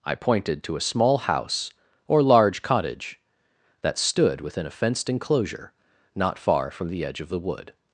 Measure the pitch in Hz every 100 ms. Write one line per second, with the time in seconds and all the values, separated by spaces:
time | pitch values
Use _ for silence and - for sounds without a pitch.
0 | 73 71 - 110 - 76 - 76 - 120
1 | 120 135 - 71 - - - _ _ _
2 | - 151 135 120 104 - - 123 78 -
3 | - - _ _ _ _ _ _ 80 -
4 | - - 127 69 73 92 76 - 110 123
5 | - 127 - 147 98 - - _ _ _
6 | _ 95 92 - - 76 67 - 85 90
7 | 73 67 78 90 90 - - _ _